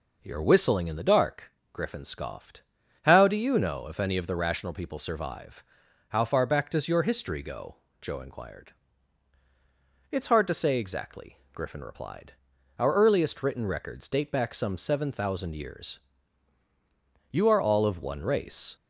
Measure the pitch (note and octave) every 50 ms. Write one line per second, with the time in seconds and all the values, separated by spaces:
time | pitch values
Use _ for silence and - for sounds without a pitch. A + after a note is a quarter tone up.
0 | _ _ _ _ _ - C2+ D2+ D#2 G2 E3+ F#3+ - - A2 F#2 E2+ E2 D#2 D#2+
1 | G#2 D#3+ G#3 F#3+ G2+ B1+ - - - - _ _ _ _ - - D#2+ - - D2
2 | C2+ - - - C#2+ A#1 G1+ G1+ - - _ - _ _ _ _ _ _ _ _
3 | _ D3 E3+ F#3+ G3 G3 G#3 G#3 A3+ C4+ C4+ G3+ G#2 E2 D2 C2 A#1+ D#2 E2+ -
4 | G2+ F#2+ F#2+ F#2 F2 F2 F2+ E2+ E2+ E2+ E2+ - - F#2 E2+ - F2+ D2+ - D2+
5 | - - E2 D2+ D2+ C2+ A#1 - - - - - _ _ _ _ _ _ _ _
6 | _ _ - A2 A#2 - - C3 B2 A#2 D3 D3 C#3+ - - D#3+ C#3+ - E3+ E3+
7 | C#3+ F#3+ A#3 - - - E2 C#2+ C#2 D2+ C#2 G#1+ G1+ G1+ - _ _ _ _ _
8 | - - D2+ C2 C2 - - - A#1+ A1+ G1+ - - - _ _ _ _ _ _
9 | _ _ _ _ _ _ _ _ _ _ _ _ _ _ _ _ _ _ _ _
10 | _ _ - C4+ - - A#3+ A3 G3+ F3+ E3 - - D3 C3+ B2 G#2+ F#2+ F2+ C2+
11 | A1 - - - - - - _ _ _ _ - D#2 - - - C2 G#1+ - -
12 | - G1+ G1+ G1+ - - - _ _ _ _ _ _ _ _ - A#2 C#3 - G3+
13 | G#3+ A3+ G#3 F#3 D#3+ C#3+ - - - C#3 - B2 A2+ G2 E2+ C#2+ - - A#1+ D2
14 | - - - C#3+ D3 - - C3+ A#2+ - - - - G2+ F#2+ F2+ - - D3 C#3
15 | D3+ C#3+ - - G2+ G2 F#2+ F2+ F#2 E2 D#2 D2+ C#2 - - - - - - -
16 | _ _ _ _ _ _ _ _ _ _ _ _ _ _ _ _ _ _ _ _
17 | _ _ _ _ _ _ - D3 G#3 A3+ A3 G3 - G#2+ G#2+ G#2 G#2+ G#2+ F#2+ E2
18 | C#2+ C2+ C#2+ C#2+ D2+ G#2+ C#3+ F#2+ - - - - - - - _ _